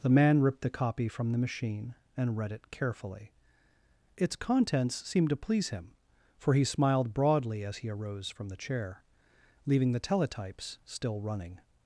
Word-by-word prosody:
The 135 - +1
man 145 +3 +8
ripped 135 -1 +3
the 130 - 0
copy 120 -2 -2
from 115 +1 -3
the 120 - 0
machine 120 -1 -3 0.2
and 120 -4 0
read 105 -1 -3
it 110 - -13
carefully. 105 -5 -6 0.9
Its 180 - 0
contents 170 - +2
seemed 170 -5 +3
to 145 - +2
please 210 +6 0
him 90 -6 -10 0.4
for 145 - +3
he 140 - +6
smiled 130 -3 +3
broadly 135 -7 +2
as 100 0 -7
he 115 - -7
arose 100 -2 -6
from 100 +2 -10
the 95 - -11
chair, 110 -8 -6 0.6
leaving 135 -2 +4
the 120 - 0
teletypes 125 - -3
still 105 -4 -5
running. 95 -4 -7
120 Hz, 165 wpm, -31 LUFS, 105-140 Hz, 0.9 s, man